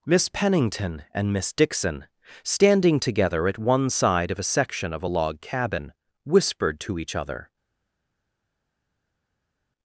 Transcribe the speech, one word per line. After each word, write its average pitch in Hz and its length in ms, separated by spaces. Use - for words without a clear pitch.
Miss 175 260
Pennington 107 720
and 101 180
Miss 98 220
Dixon, 82 520
standing 190 580
together 92 480
at 98 120
one 131 320
side 90 400
of 95 80
a 98 100
section 98 440
of 80 100
a 92 40
log 80 360
cabin, 98 500
whispered 120 560
to 92 180
each - 180
other. 73 340